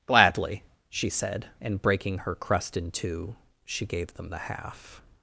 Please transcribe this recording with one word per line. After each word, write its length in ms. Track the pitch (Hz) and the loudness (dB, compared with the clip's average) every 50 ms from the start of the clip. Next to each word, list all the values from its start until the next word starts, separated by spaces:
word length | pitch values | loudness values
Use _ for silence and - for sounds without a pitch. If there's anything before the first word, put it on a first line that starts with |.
| _ | _
'Gladly,' 560 | - 131 117 101 87 - - 85 80 - - - _ _ _ _ _ | 6 8 10 10 8 8 2 -4 -4 -6 -8 -12 _ _ _ _ _
she 200 | - - - 104 | -6 -4 -4 -2
said, 400 | - - 104 101 98 107 - - - _ | -2 -2 -4 -4 -6 -8 -10 -12 -18 _
and 200 | 123 117 101 98 | -6 -4 -4 2
breaking 380 | - 104 98 95 - 101 95 92 | 4 4 4 4 0 -4 -6 -4
her 140 | - 95 87 | -6 -6 -8
crust 420 | - - - 104 90 - - - | -8 0 0 0 0 0 -2 -6
in 140 | 95 85 87 | -6 -6 -4
two, 460 | - - - 92 82 82 90 98 117 _ _ _ _ _ _ | -6 -4 -4 -4 -4 -6 -8 -10 -12 _ _ _ _ _ _
she 220 | - - - 110 | -10 -8 -6 -6
gave 300 | 101 - 87 87 - - | -4 -4 -6 -6 -6 -10
them 140 | - 87 | -12 -10
the 200 | 82 82 - - | -10 -10 -10 -8
half. 540 | - - - - - - - - - - - - - _ _ | -8 -8 -8 -10 -12 -14 -14 -20 -20 -20 -20 -20 -20 _ _